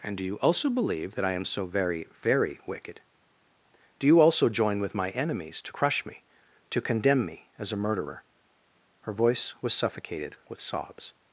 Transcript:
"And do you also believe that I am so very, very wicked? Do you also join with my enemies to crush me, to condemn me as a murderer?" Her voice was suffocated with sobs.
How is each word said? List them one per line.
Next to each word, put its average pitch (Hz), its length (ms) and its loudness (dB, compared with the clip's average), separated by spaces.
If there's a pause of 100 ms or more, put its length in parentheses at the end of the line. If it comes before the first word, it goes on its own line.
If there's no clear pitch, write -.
"And 101 140 -6
do 95 60 -4
you 95 140 -4
also 175 320 2
believe 101 440 -2
that 95 120 -2
I 95 80 2
am 92 120 -2
so 98 220 -4
very, 90 400 0 (140)
very 113 440 0
wicked? - 360 -10 (1000)
Do 135 80 2
you 165 120 8
also 156 300 6
join 107 300 2
with 101 160 -4
my 95 160 -2
enemies 110 520 -6
to - 100 -10
crush - 340 0
me, - 180 -14 (480)
to 117 100 0
condemn 123 440 4
me 82 240 -10 (100)
as 110 140 -6
a 101 100 -2
murderer?" 92 400 -2 (760)
Her 107 120 -8
voice 117 480 2
was 120 120 -2
suffocated - 640 -4 (100)
with - 140 -12
sobs. - 540 -8 (180)